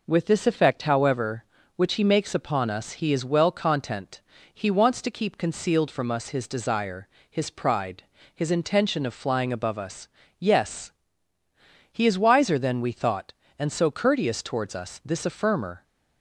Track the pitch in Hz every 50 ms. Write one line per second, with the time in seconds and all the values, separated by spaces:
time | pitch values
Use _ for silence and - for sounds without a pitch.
0 | _ - 160 170 - - 214 202 - 240 - - 180 139 - - - 151 143 135
1 | 139 139 131 123 113 110 110 113 _ _ _ _ _ _ _ - 180 - - -
2 | 202 202 202 208 202 - - 165 - - 151 135 123 113 104 107 - - - -
3 | 170 151 143 131 120 127 143 151 160 180 - - - 165 151 139 - - 113 101
4 | 92 _ - - _ _ _ - - _ _ - - 208 190 190 214 247 247 -
5 | - 247 - - 220 196 - - - 170 156 - - 180 165 160 156 135 - -
6 | 123 120 117 117 - - - 131 120 - - 127 107 127 113 104 104 98 90 92
7 | 101 _ _ _ _ _ _ 160 151 - _ - - 143 117 101 95 95 95 -
8 | _ _ _ _ - _ _ - 170 156 175 175 160 - 202 202 208 202 - 156
9 | 139 123 - - - 139 131 127 127 123 123 110 117 113 107 107 98 92 - -
10 | - _ _ _ _ _ _ _ 175 202 208 139 104 - - - - - _ _
11 | _ _ _ _ _ _ _ _ _ _ _ _ _ _ _ _ _ _ _ -
12 | 226 233 185 185 208 226 240 277 285 - 160 131 123 131 123 123 120 123 117 _
13 | - 120 104 95 - - _ _ _ _ _ - 147 151 - - 170 151 - -
14 | - 247 294 269 180 117 110 - - - - 113 107 101 - 92 90 - - -
15 | _ 127 165 165 - 175 - - - 214 214 156 104 90 87 - _ _ _ _
16 | _ _ _ _